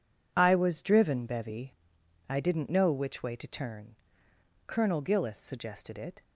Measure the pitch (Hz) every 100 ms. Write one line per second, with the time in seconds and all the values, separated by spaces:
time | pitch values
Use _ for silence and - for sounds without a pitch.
0 | _ _ _ - 180 185 180 165 - 214
1 | 175 127 117 120 113 110 135 _ _ _
2 | _ _ - 139 156 165 143 185 190 135
3 | 135 - 123 120 - - 127 107 107 110
4 | _ _ _ _ _ _ - - 220 160
5 | 139 208 123 101 - 123 113 104 - 104
6 | 131 - _